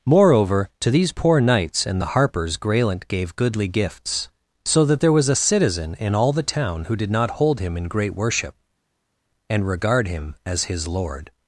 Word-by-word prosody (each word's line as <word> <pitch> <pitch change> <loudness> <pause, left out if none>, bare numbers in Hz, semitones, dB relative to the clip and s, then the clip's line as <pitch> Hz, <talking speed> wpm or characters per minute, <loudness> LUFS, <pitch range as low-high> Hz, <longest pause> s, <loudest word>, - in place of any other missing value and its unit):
Moreover, 110 - +5
to - - +1
these 155 +6 +3
poor 165 0 +3
knights 120 - +2
and 95 -2 -3
the 95 - -3
harpers 85 -12 0
Graelent 105 -3 -1
gave 90 -3 -5
goodly 110 -5 -1
gifts, 95 0 -3 0.4
so 160 - +4
that 150 -1 +2
there 165 -1 +5
was 150 -3 +4
a 140 - +3
citizen 85 - +2
in 105 -2 -2
all 120 +7 +3
the 160 +2 -1
town 90 - -3
who 115 - -3
did 105 -1 -4
not 115 +2 0
hold 150 -5 +1
him 90 -2 -5
in 85 0 -6
great 105 -1 -3
worship, 110 +5 -2 0.9
and 105 -3 -1
regard 110 +5 0
him 75 -3 -9
as 90 -1 -1
his 85 -4 -5
lord. 85 -5 -7
105 Hz, 190 wpm, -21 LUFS, 90-135 Hz, 0.9 s, Moreover